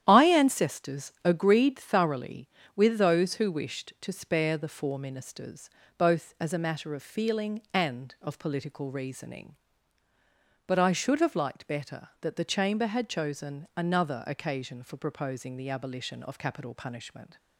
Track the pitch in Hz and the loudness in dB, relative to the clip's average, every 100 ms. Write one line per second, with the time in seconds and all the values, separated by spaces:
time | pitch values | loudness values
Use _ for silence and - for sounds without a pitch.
0 | - 202 320 330 277 - 160 - - 139 | 10 10 10 6 4 2 -2 -2 -10 -10
1 | - _ 175 165 196 220 269 262 - 196 | -12 _ 0 4 6 6 6 0 0 2
2 | 165 135 - - 131 _ - - 220 226 | 2 0 -8 -12 -16 _ -12 4 4 6
3 | 190 170 180 - 214 156 117 - - _ | 4 6 2 0 -2 -2 -6 -10 -14 _
4 | - - - 165 156 160 156 - 143 139 | -10 -10 -2 0 2 -2 -4 -6 -6 -4
5 | 135 131 - - 127 120 - _ _ _ | -8 -10 -12 -14 -14 -14 -20 _ _ _
6 | 170 165 - _ 165 170 165 160 156 143 | 2 2 -2 _ -4 -2 -4 -4 -8 -10
7 | - - 226 220 214 214 _ 190 156 120 | -8 -4 -2 -2 -4 -8 _ -2 -2 -4
8 | 131 - - - 165 139 143 - 139 135 | -12 -10 -12 -8 -6 -4 -6 -10 -8 -6
9 | 131 131 117 - - 151 _ _ _ _ | -8 -10 -14 -14 -16 _ _ _ _ _
10 | _ _ _ _ _ _ - 185 185 175 | _ _ _ _ _ _ -2 4 4 2
11 | - 294 330 175 139 - - 147 139 - | 0 2 0 0 -4 -8 -6 -6 -6 -16
12 | - _ 165 - 170 - 196 214 226 233 | -18 _ -8 -4 -4 0 0 0 -2 -2
13 | 240 - 147 143 147 143 170 - 170 180 | -4 -4 -4 -6 -10 -12 -10 -4 0 2
14 | 156 123 - 147 165 135 127 123 127 143 | 0 -4 -6 -6 -4 -4 -6 -12 -14 -8
15 | 156 - 139 131 131 127 135 135 131 127 | -8 -6 -8 -6 -10 -10 -8 -6 -6 -8
16 | - 120 127 - 139 - 120 120 131 120 | -10 -10 -12 -8 -8 -8 -14 -12 -12 -12
17 | - - 117 _ _ | -14 -18 -20 _ _